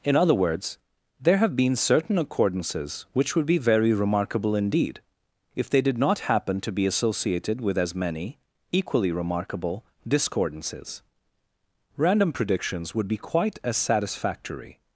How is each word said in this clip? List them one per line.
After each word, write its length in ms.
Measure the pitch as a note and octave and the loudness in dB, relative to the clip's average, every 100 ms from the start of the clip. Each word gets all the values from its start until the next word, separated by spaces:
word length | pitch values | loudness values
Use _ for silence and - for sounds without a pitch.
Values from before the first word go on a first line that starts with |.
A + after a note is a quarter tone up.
In 120 | C#3+ | 2
other 180 | C#3+ F3 | 4 4
words, 440 | A2+ F2 D#2+ - - _ _ _ _ | 4 2 0 -6 -14 _ _ _ _
there 180 | C#3+ F#3+ | 2 4
have 180 | G#3+ | 2
been 200 | B2+ B2+ | 2 2
certain 420 | B2 - C3+ - - | 2 2 2 4 -2
accordances 880 | D#3 - G2+ F#2 F2 E2 D2+ - - | 0 0 0 0 -4 -6 -6 -10 -4
which 220 | C3 C#3 | -2 0
would 100 | E3+ | 0
be 140 | D3 E3+ | 2 2
very 340 | A#2+ A2 A2+ | 4 4 4
remarkable 600 | G#2 G2+ G#2 G2+ A2 G#2+ | 2 2 0 0 -2 0
indeed 440 | G#2 G2+ D3+ F#2 - _ _ _ _ _ | 0 0 0 -2 -6 _ _ _ _ _
if 160 | - A#2+ | -8 0
they 120 | C#3 | 2
did 160 | C3 A#2+ | 2 0
not 300 | B2+ G#3 - | 0 0 0
happen 340 | A2 - G2 | 0 0 -4
to 100 | A2 | -2
be 140 | F#2+ | 0
associated 760 | F#2+ - A2+ G#2+ G#2+ F2 - A2 | 0 0 -2 -2 -2 -2 -2 -2
with 180 | G#2+ F#2 | 0 0
as 160 | F2+ | -2
many 460 | F#2 F2+ D#2+ F#2+ - _ _ _ | -2 -4 -4 -8 -10 _ _ _
equally 400 | F3+ F#3 B2 F#2 | -2 0 0 0
remarkable 720 | E2+ F2 F2 F2 F2+ E2+ G2+ _ _ - | 0 -2 -4 -4 -6 -4 -6 _ _ -2
discordances. 960 | C#3+ - A2+ E2+ D2+ - C#2+ - - _ _ _ _ _ _ _ _ _ - | -2 0 0 -2 -4 -10 -12 -14 -16 _ _ _ _ _ _ _ _ _ 0
Random 340 | D#3+ G#3 F#3+ | 2 4 2
predictions 640 | - G2+ F#2+ - F2 E2 | 0 0 0 0 -6 -4
would 120 | A2 G2 | -2 -2
be 100 | G#2+ | -4
quite 420 | - E3 G#3 - | 0 0 0 -2
as 140 | B2+ A2+ | -4 -2
satisfactory. 1040 | - A2 G2+ - G#2 E2+ - C2+ A#1 - _ | 0 0 0 -2 -4 -4 -8 -10 -12 -18 _